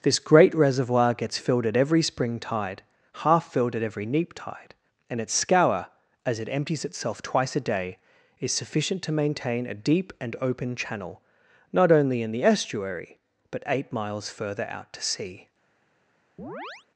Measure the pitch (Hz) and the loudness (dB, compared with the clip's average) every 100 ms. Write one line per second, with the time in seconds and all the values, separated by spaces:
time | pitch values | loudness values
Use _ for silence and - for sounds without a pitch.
0 | 147 - - 156 190 160 139 131 123 123 | 2 0 8 8 8 6 2 2 2 4
1 | 120 117 113 - - 123 113 113 143 165 | 4 2 -4 -4 0 2 2 2 4 2
2 | 156 - 123 117 - 110 98 98 _ _ | 2 -2 -4 -4 -4 -4 -4 -10 _ _
3 | _ - 151 165 - 135 123 117 110 104 | _ -4 4 4 2 0 0 0 -4 -6
4 | 107 147 170 - - - - - _ _ | -2 -2 -2 -8 -12 -14 -18 -20 _ _
5 | _ 123 110 - - 185 156 95 87 _ | _ -6 -2 -4 2 4 4 2 -4 _
6 | _ _ - 113 110 135 147 156 - - | _ _ -4 -4 -4 -4 -2 -4 -6 -6
7 | 120 107 - 135 131 147 123 101 92 - | -8 -6 -2 -2 0 -4 -2 -2 -4 -10
8 | _ _ _ _ 127 - 113 160 - 190 | _ _ _ _ -6 -4 -2 -4 -2 -4
9 | - 156 147 147 131 120 120 104 139 170 | -2 0 0 -2 -4 -4 -6 -4 0 0
10 | 185 - 120 - 131 123 127 120 - 110 | 0 -10 -10 -4 -4 -2 -6 -6 -8 -8
11 | 87 98 _ _ _ _ _ 180 180 156 | -10 -12 _ _ _ _ _ 2 6 6
12 | 139 127 113 113 185 208 - 117 95 87 | 4 0 -2 0 2 2 0 -6 -4 -8
13 | - - _ _ _ - - 135 139 117 | -10 -20 _ _ _ -10 -4 -4 -2 -6
14 | 104 104 104 - 104 101 110 101 - - | -4 -6 -10 -8 -8 -6 -8 -10 -14 -10
15 | - - 98 92 _ _ _ _ _ _ | -8 -6 -10 -14 _ _ _ _ _ _
16 | _ _ _ - 247 494 855 784 _ | _ _ _ -18 -14 -12 -14 -16 _